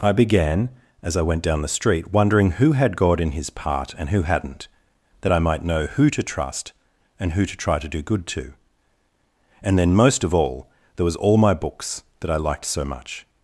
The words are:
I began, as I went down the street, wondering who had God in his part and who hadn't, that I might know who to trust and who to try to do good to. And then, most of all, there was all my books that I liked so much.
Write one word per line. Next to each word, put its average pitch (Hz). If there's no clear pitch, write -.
I 104
began, 104
as 87
I 90
went 82
down 78
the 76
street, 90
wondering 104
who 143
had 131
God 87
in 80
his 76
part 69
and 73
who 95
hadn't, 73
that 98
I 87
might 80
know 78
who 143
to -
trust -
and 87
who 98
to -
try 78
to 82
do 76
good 95
to. 65
And 95
then, 90
most 120
of 82
all, 65
there 90
was 85
all 104
my 107
books -
that 80
I 80
liked 76
so -
much. 64